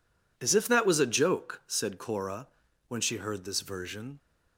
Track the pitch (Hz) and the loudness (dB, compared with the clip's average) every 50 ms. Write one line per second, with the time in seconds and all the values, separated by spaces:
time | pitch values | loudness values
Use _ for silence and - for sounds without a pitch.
0 | _ _ _ _ _ _ _ _ 131 120 170 214 214 - 240 240 226 202 165 147 | _ _ _ _ _ _ _ _ 0 4 4 4 4 4 2 4 6 4 4 4
1 | 143 120 107 117 143 185 156 - - - - - _ _ - - 113 104 98 - | 4 2 4 2 4 4 2 0 -2 -12 -14 -16 _ _ -4 -2 -2 -2 -6 -8
2 | - - 110 101 95 95 95 110 139 _ _ _ _ _ _ _ _ _ 123 113 | -6 -4 -4 -4 -4 -4 -6 -10 -12 _ _ _ _ _ _ _ _ _ -4 -2
3 | 107 - 120 101 95 107 107 95 90 101 95 - - - 98 92 90 87 95 104 | -2 -2 -2 -2 -4 -4 -6 -6 -6 -4 -4 -4 -4 -6 -10 -8 -8 -10 -10 -10
4 | 113 131 143 143 _ _ _ _ _ _ _ | -12 -12 -14 -16 _ _ _ _ _ _ _